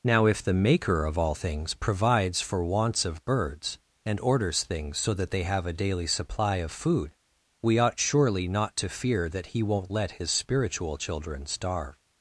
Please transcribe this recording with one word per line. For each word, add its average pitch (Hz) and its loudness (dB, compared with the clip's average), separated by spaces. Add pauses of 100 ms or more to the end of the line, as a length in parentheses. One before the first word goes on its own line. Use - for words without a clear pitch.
Now 113 6
if 107 4
the 95 2
Maker 95 4
of 78 0
all 80 2
things 78 -4
provides 104 2
for 90 -2
wants 107 0
of 82 -6
birds, 90 -4 (260)
and 104 -2
orders 117 0
things 76 -6
so - 0
that 92 -2
they 92 -2
have 90 -2
a 87 -4
daily 90 -2
supply - -2
of 82 -4
food, 120 -2 (500)
we 113 4
ought 120 2
surely 110 2
not 104 0
to 95 -4
fear 123 0
that 90 -6
He 117 -2
won't 101 0
let 104 -2
His 85 -4
spiritual 92 -2
children 76 -6
starve. 90 -4 (240)